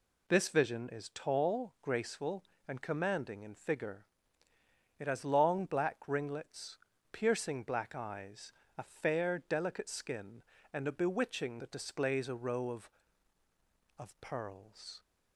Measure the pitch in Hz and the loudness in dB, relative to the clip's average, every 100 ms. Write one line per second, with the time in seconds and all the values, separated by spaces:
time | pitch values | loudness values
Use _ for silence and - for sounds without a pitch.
0 | _ _ _ 185 202 160 127 117 123 113 | _ _ _ 6 8 6 6 2 -4 -8
1 | - - 151 135 160 233 226 _ 143 120 | -10 -4 0 4 4 2 -4 _ 0 0
2 | 110 - 143 190 _ _ - 131 - 151 | 0 -4 -4 -4 _ _ -8 -8 -2 0
3 | 185 185 120 101 107 101 - 147 110 98 | 2 0 -2 -8 -10 -8 -2 -2 -2 -8
4 | _ _ _ _ _ _ _ _ _ _ | _ _ _ _ _ _ _ _ _ _
5 | 143 131 139 143 160 185 185 139 156 - | -4 -2 4 6 8 6 0 0 0 -2
6 | - 143 143 143 - - - - _ _ | -2 0 0 -6 -8 -14 -14 -16 _ _
7 | _ - 220 220 - 139 110 123 110 143 | _ 0 2 4 0 -4 0 -2 -2 -6
8 | 110 101 98 104 - _ _ - - - | -6 -6 -10 -14 -18 _ _ -12 -12 0
9 | 165 160 175 175 - 156 185 - - - | 2 2 2 -2 0 0 0 -4 -6 -8
10 | - 120 98 117 - - - 147 135 139 | -6 -6 -8 -16 -20 -20 -10 -4 -2 2
11 | 175 185 233 - 135 117 127 139 - - | 0 2 0 0 -4 -4 -8 -8 -8 0
12 | 135 135 127 120 123 123 123 120 - _ | 2 2 0 -4 -2 0 -2 -4 -10 _
13 | _ _ _ _ _ _ _ _ _ - | _ _ _ _ _ _ _ _ _ -16
14 | 202 - - 131 104 98 107 - - - | -16 -14 -8 -6 -6 -10 -18 -18 -18 -18
15 | _ _ _ | _ _ _